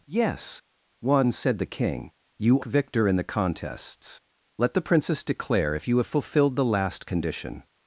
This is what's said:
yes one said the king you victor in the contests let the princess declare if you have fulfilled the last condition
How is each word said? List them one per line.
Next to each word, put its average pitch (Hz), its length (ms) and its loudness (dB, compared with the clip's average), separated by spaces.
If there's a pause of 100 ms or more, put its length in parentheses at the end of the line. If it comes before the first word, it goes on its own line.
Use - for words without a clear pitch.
yes 170 560 -4 (360)
one 131 320 2 (100)
said 113 180 0
the 92 80 -2
king 73 420 -4 (300)
you 117 240 4
victor 117 420 0
in 95 80 4
the 90 80 2
contests - 960 -4 (380)
let 123 160 0
the 139 80 2
princess 160 400 2
declare 85 540 0
if 76 100 -6
you 120 120 2
have 120 100 0
fulfilled 143 480 2
the 139 80 2
last 101 420 0
condition 78 560 -4 (240)